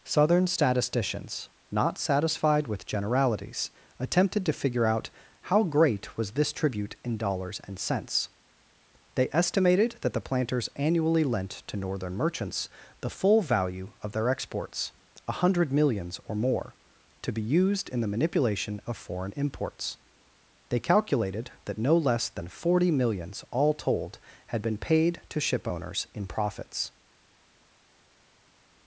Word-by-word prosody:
Southern 170 +5 +5
statisticians, 125 - 0 0.2
not - - +1
satisfied 150 0 +2
with 105 -4 -6
generalities, 115 +3 0 0.3
attempted 185 - +2
to 155 - +2
figure 125 -5 +1
out 110 0 0 0.3
how 210 +4 +4
great 150 - +2
was 110 -3 -2
this 145 +6 +2
tribute 105 -10 -2
in 120 -2 -2
dollars 100 -2 -3
and 95 -1 -10
cents. - - 0 0.8
They 130 - +2
estimated 180 - +4
that - - 0
the - - -1
planters 125 -2 -1
annually 160 +2 +3
lent 105 -9 -2
to - - -5
Northern 95 -1 -5
merchants - - -1 0.3
the - - -4
full 210 +3 +5
value 95 - -1
of 105 - -6
their 110 +2 0
exports, 130 - -2 0.4
a - - -1
hundred 175 -4 +3
millions 115 -12 +1
or 110 - -5
more, 125 +5 -1 0.5
"to - - -3
be 110 0 -3
used 185 - +3
in 125 -2 -2
the 105 -3 -1
manipulation 105 - 0
of 120 -3 -4
foreign 95 +2 -6
imports." 145 -1 -4 0.7
They 120 - +1
calculated 120 - +2
that - - -5
no 130 +9 +4
less 125 -8 +3
than 85 - -8
forty 180 - +2
millions 110 - -1
all 145 +4 +3
told - - -2 0.3
had 115 -2 -3
been 110 -2 -2
paid 160 +4 +3
to - - -2
shipowners 150 - -2
in 100 - -5
profits. 105 +1 -3
125 Hz, 135 wpm, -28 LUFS, 105-160 Hz, 0.8 s, Southern